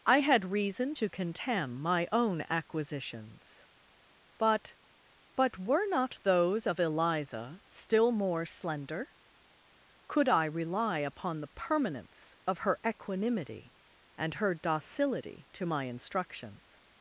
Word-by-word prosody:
I 250 +5 +8
had 265 -8 +6
reason 205 +8 -1
to 220 -9 0
contemn 180 - -2
my 170 +5 +1
own 220 -10 +2
acquisitions; 145 -9 -5 0.7
but 220 -1 +2 0.6
but 260 -6 +2
were 280 - +2
not 260 -9 0
those 190 +3 +4
of 175 - 0
Eliza 155 - -1
still 225 +2 +3
more 185 -6 0
slender? 160 - -3 0.9
Could 290 -3 +3
I 160 - +6
rely 165 +4 -1
upon 155 +3 -4
the 145 0 -10
permanence 305 -3 -3
of - - 0
her - - +1
equanimity 210 - -3 0.5
and 160 0 -2
her 205 0 +2
docility 170 - -2
to 185 - -5
my 150 -5 -1
instructions? 125 - -6
180 Hz, 115 wpm, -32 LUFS, 155-225 Hz, 0.9 s, I